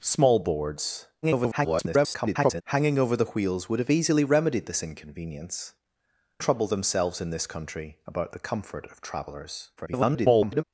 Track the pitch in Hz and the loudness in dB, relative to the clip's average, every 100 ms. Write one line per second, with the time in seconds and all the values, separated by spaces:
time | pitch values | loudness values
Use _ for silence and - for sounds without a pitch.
0 | - - 135 113 87 76 76 73 - - | -2 4 6 6 2 -2 -2 -6 -8 -10
1 | - _ 160 131 120 127 147 101 - 135 | -16 _ 0 0 0 0 0 0 2 2
2 | 147 - 113 95 139 101 - 143 151 139 | 2 -2 -2 2 2 2 0 2 4 4
3 | 123 117 110 110 95 92 - 113 123 156 | 2 2 0 2 0 0 -2 -2 2 2
4 | 160 151 139 147 160 120 - - 82 76 | 4 2 4 4 4 -2 -2 -6 -6 -10
5 | 76 73 82 73 87 - - _ _ _ | -14 -10 -8 -8 -12 -12 -14 _ _ _
6 | _ _ _ _ - 123 104 101 95 95 | _ _ _ _ 0 2 2 0 0 0
7 | 90 87 85 82 - 82 78 82 78 - | 0 -2 -6 -6 -6 -8 -8 -10 -10 -14
8 | - 87 82 - - 110 98 76 - - | -8 -6 -6 -8 -6 -6 -6 -12 -12 -16
9 | - 80 71 71 78 - - _ - 123 | -10 -8 -8 -12 -14 -16 -18 _ -8 0
10 | 113 139 120 113 104 151 - | 0 2 6 6 4 -2 -4